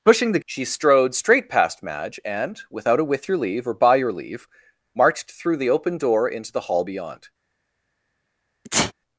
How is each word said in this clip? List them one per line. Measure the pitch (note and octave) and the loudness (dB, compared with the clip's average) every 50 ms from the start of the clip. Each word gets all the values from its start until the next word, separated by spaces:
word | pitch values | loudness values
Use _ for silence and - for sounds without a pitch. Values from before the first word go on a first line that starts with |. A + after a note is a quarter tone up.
| _ | _
Pushing | G#3 A3+ - B3+ A3+ | 4 4 4 2 0
the | G3+ D#3+ - | -2 -2 -4
she | - - C3+ C3 | -6 -10 -10 -8
strode | - - - - D3 C#3 C3+ C3 C3 B2+ | -8 -8 0 4 4 6 6 4 2 -2
straight | - - - A#3 C4 A#3+ - | -4 2 2 2 2 2 0
past | - A#2 F2 E2 - _ | 0 0 0 0 -2 _
Madge, | - E2+ D2+ D2 D#2 G#2+ - - _ | -12 -10 -8 -8 -10 -10 -12 -12 _
and, | G#2+ G2+ G#2 B2 E3+ G#3+ - - _ | -8 -6 -6 -6 -8 -8 -16 -20 _
without | - A2 - B2 A#2 C3+ | -14 -4 0 0 2 2
a | D#3+ | 2
with | C#3+ C#3+ C3 - - | -2 -2 -4 -2 -4
your | F#3+ | -4
leave | E3+ A#2+ F#2 F#2+ B2 A#2+ | -2 -2 -2 -4 -4 -6
or | B2 G#2+ | -6 0
by | - B2 A#2+ B2+ | 4 4 6 6
your | C3+ C3 A#2 | 4 2 -2
leave, | G2 E2 B1 B1+ F#2+ A#2+ - _ _ _ _ _ _ _ _ _ _ | -6 -6 -10 -12 -14 -16 -16 _ _ _ _ _ _ _ _ _ _
marched | A#2+ B2+ D#3 E3 - - - | 4 4 4 4 0 -14 -18
through | - - - E3+ E3 | -20 -6 -4 -2 -2
the | C#3 C3+ A#2+ | 0 0 0
open | C3+ D#3 D#3+ F3 F3 | 0 0 0 -4 -4
door | D#3 D3 B2 A2+ G#2+ A#2+ | -2 0 0 0 0 0
into | B2+ - A2+ A2 - | -2 -4 -8 -12 -8
the | _ B2 | _ -8
hall | - - F#2 F2 | -6 -2 -2 -2
beyond. | F2+ F#2+ F#2+ F#2+ F2 D#2 C2+ _ - - _ _ _ _ _ _ _ _ _ _ _ _ _ _ _ _ _ _ _ _ _ _ _ _ _ _ _ - - - - - _ _ _ _ _ | -2 -2 -8 -10 -10 -12 -14 _ -20 -20 _ _ _ _ _ _ _ _ _ _ _ _ _ _ _ _ _ _ _ _ _ _ _ _ _ _ _ -2 -2 -2 -2 -2 _ _ _ _ _